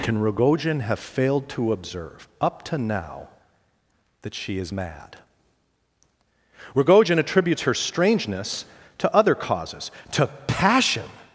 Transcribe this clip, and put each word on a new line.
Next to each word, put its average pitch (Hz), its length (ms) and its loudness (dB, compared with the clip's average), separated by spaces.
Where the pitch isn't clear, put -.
Can 117 160 -2
Rogojin 131 640 2
have 107 160 -2
failed 135 520 -2
to 113 220 -2
observe, 87 560 -8
up - 260 -2
to 165 120 -4
now, 101 500 -6
that 107 120 -10
she - 240 -6
is 92 160 -6
mad? 80 460 -10
Rogojin 170 440 6
attributes 175 440 2
her 127 100 2
strangeness 165 960 -2
to - 180 0
other 202 200 6
causes, 80 560 -6
to 143 160 2
passion! - 680 2